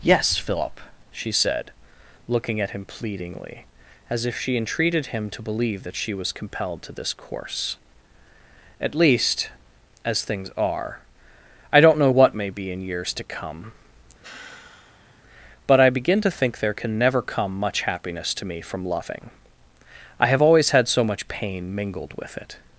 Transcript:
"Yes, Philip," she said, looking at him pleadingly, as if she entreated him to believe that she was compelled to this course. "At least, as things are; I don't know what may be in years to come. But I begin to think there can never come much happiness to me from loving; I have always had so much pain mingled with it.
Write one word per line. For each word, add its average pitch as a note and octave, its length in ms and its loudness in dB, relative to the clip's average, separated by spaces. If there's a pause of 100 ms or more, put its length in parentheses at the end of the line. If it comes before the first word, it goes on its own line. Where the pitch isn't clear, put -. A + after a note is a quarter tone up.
"Yes, - 340 4
Philip," - 460 -4 (300)
she - 200 -4
said, C2 400 -2 (560)
looking A#2 320 0
at G2+ 120 -2
him G2 140 -8
pleadingly, F2 800 -10 (420)
as A#2+ 160 -2
if B2 140 -4
she B2+ 180 0
entreated D#3+ 500 0
him G#2+ 220 -4
to G#2+ 140 -10
believe A2 400 -2
that F#2 120 -10
she - 200 -4
was F#2+ 160 -6
compelled F#2 520 -6
to - 100 -14
this - 200 -6
course. - 640 -8 (1000)
"At B2+ 160 -4
least, D3 560 2 (520)
as A2+ 200 -2
things G2 340 -6
are; E2+ 440 -2 (720)
I D3 100 8
don't D#3 180 8
know C#3 100 6
what C3 260 8
may G2+ 160 -4
be F#2+ 220 -6
in F#2 100 -6
years F2+ 340 -6
to - 100 -8
come. E2+ 480 -10 (2000)
But C3+ 100 8
I C3 120 8
begin C3 320 2
to F#3+ 80 4
think - 280 -2
there G#2+ 160 0
can A2 240 -4
never B2+ 240 2
come G2 340 -2
much G2+ 260 -2
happiness F2 520 -4
to - 100 -8
me E2+ 160 -6
from F#2 240 -8
loving; F2 460 -6 (880)
I A#2+ 80 4
have C3+ 160 4
always D#3 300 6
had B2+ 180 6
so B2 160 2
much G#2 240 -4
pain F#2+ 460 -6
mingled G2 400 -6
with - 240 -12
it. - 180 -14 (220)